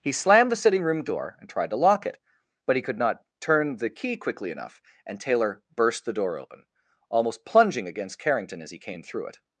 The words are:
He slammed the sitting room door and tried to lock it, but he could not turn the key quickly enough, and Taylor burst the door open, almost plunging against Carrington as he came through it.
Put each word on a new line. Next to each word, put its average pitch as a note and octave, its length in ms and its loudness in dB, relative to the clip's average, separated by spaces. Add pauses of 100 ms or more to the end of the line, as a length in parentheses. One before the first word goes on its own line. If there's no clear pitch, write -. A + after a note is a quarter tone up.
He C#3+ 100 -4
slammed A3 400 6
the A#3 40 0
sitting G3 260 2
room D#3+ 220 0
door D#2+ 360 -6
and G#2+ 80 -20
tried F2 220 -4
to G#2+ 60 -4
lock F#3+ 300 2
it, - 120 -6 (480)
but C3 100 2
he C3 60 0
could B2+ 160 -6
not A2 240 -2 (180)
turn D3+ 380 0
the A2+ 120 -2
key B3 280 -6
quickly - 320 -6
enough, - 320 -12 (240)
and G2+ 140 -10
Taylor A2+ 420 0 (140)
burst A2+ 300 0
the A2+ 80 -4
door F#2 260 -2
open, - 240 -18 (460)
almost A#2 360 0
plunging G3 420 4
against F#2+ 320 -8
Carrington G2+ 420 -2
as D#2 100 -14
he E2+ 80 -14
came F2 240 -12
through - 240 -8
it. - 120 -16 (200)